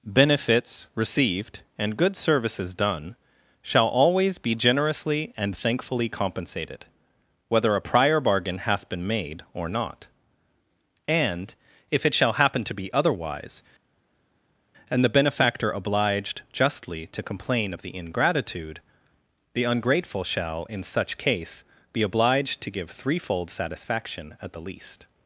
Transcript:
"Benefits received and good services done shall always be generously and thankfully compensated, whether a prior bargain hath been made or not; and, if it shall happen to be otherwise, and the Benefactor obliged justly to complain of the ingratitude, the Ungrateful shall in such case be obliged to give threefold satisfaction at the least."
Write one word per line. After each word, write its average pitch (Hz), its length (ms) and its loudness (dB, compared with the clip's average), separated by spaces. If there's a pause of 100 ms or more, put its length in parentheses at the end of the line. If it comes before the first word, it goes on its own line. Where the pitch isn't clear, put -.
"Benefits 123 920 2
received 110 640 0 (180)
and 107 180 -2
good 180 200 2
services 113 580 0
done 90 420 -2 (460)
shall 117 260 4
always 180 520 4
be 117 160 0
generously 147 840 0
and 104 180 -2
thankfully 120 540 -2
compensated, - 800 -6 (640)
whether 110 260 4
a 95 60 0
prior 143 380 4
bargain 98 400 0
hath 104 300 -2
been 87 160 -4
made 90 380 -4 (100)
or 85 160 -6
not; 104 380 -6 (1000)
and, 113 460 0 (380)
if 147 120 2
it 131 120 2
shall 120 180 4
happen 139 300 0
to 107 100 -6
be 95 180 -8
otherwise, 92 680 -2 (1300)
and 127 140 4
the 120 120 4
Benefactor 135 540 4
obliged 101 800 0
justly 87 560 -2
to - 160 -8
complain 107 500 -2
of 90 120 -10
the - 120 -10
ingratitude, 90 840 -2 (720)
the 120 120 0
Ungrateful 120 580 2
shall 82 420 -4
in 104 160 -8
such - 380 -2
case 95 440 -2 (300)
be 113 80 -2
obliged 113 600 2
to 110 100 -6
give 92 180 -6
threefold 98 640 -2
satisfaction 80 880 -6
at 95 120 -10
the 80 80 -12
least." - 440 -14 (220)